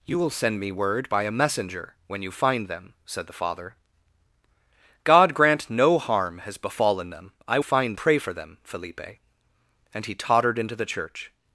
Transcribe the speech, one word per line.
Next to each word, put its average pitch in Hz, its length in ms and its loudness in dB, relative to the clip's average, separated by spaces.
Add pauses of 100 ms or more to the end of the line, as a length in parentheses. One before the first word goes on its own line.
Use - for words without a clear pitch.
"You 170 120 -2
will 170 120 0
send 110 300 -2
me 98 120 -4
word 98 380 -2
by 104 140 0
a 107 80 -2
messenger, 107 640 -2 (120)
when 98 140 -8
you 95 100 -8
find 123 360 0
them," 90 260 -12 (120)
said 85 220 -10
the 87 60 -20
Father. 87 420 -8 (1300)
"God 165 300 8
grant 151 360 2
no 139 300 4
harm 92 400 -2
has 101 180 -12
befallen 98 520 0
them. 85 240 -16 (140)
I 123 140 2
find 131 360 0
pray 151 260 2
for 92 140 -6
them, 80 300 -12
Felipe;" 87 560 -12 (760)
and 107 120 -8
he 104 100 -8
tottered 117 440 4
into 113 160 -4
the 110 100 -4
church. - 480 -10 (220)